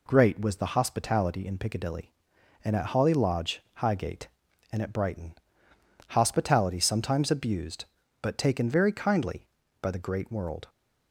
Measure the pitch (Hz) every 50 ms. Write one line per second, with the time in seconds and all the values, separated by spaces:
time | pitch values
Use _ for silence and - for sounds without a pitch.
0 | _ - 127 135 123 104 - - 104 107 98 - 98 92 - 127 123 - _ 107
1 | - - 113 110 95 87 87 95 95 98 98 92 - - - 90 - 85 82 85
2 | - _ _ _ _ _ _ _ _ _ _ _ - 110 107 104 - - - 131
3 | 135 160 165 147 113 92 87 85 80 - - - _ _ _ - - 113 104 92
4 | 95 82 85 - - - _ _ _ _ _ _ _ _ - 110 107 101 101 110
5 | 101 92 - - 82 82 85 - _ _ _ _ _ _ _ _ _ _ _ _
6 | - _ - 120 117 - - 170 156 - 151 120 98 90 90 90 - - 107 110
7 | 113 - 135 143 147 - 156 139 - 113 104 87 80 82 - - - _ _ _
8 | _ _ _ _ - 110 - - - 139 127 - 120 117 131 170 190 208 202 -
9 | - 202 208 180 117 90 - - _ _ _ _ _ _ _ _ - 95 90 87
10 | - - 92 98 95 - 113 107 90 82 78 82 - - _ _ _ _ _ _
11 | _ _